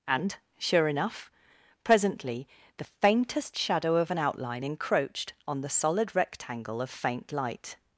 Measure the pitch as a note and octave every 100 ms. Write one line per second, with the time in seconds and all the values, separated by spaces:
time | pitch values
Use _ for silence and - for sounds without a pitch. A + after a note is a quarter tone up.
0 | - C3 F#3+ - _ _ - F3 D#3 C#3+
1 | G3+ - - _ _ _ _ _ - A3
2 | G3 - C3 A#2+ C#3 - - - D3 _
3 | G3+ A3+ B3 D4+ - - - E3+ E3 E3
4 | E3 F3 C#3+ - B2 B2 C3+ D3+ - E3+
5 | C#3 - - - - C#3 C#3 - D#3 F3+
6 | A3+ F#3 - - - A#2+ A2 A2+ B2+ -
7 | C3+ B2 - D3 B2 - - - _